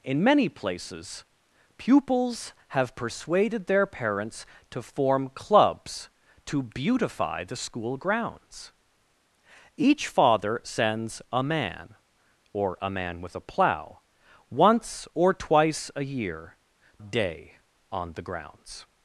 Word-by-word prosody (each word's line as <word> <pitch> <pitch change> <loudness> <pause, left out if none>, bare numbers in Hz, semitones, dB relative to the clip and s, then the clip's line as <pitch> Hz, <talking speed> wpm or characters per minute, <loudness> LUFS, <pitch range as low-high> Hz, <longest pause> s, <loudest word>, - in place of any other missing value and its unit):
In 135 +6 -1
many 285 +3 +6
places - - -8 0.5
pupils 250 -2 +3 0.2
have 130 -4 -1
persuaded 180 - -1
their 195 +1 +4
parents 105 - -5 0.2
to - - -8
form 135 -1 0
clubs - - +3 0.4
to 140 - -2
beautify 125 - -2
the 110 +8 -10
school 120 +1 -6
grounds. 205 - -4 1.1
Each 295 0 +4
father - - +4
sends 110 0 -2
a 125 +2 +1
man 155 +1 -3 0.6
or 100 -3 -2
a 95 - -2
man 90 -2 -6
with 90 - -13
a - - -7
plow - - 0 0.5
once 215 - +4
or 180 +5 +5
twice 155 -2 +2
a 140 - -3
year 100 -13 -7 0.4
day 105 -1 -4 0.3
on 90 -3 -6
the - - -11
grounds. - - -12
135 Hz, 115 wpm, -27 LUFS, -, 1.1 s, many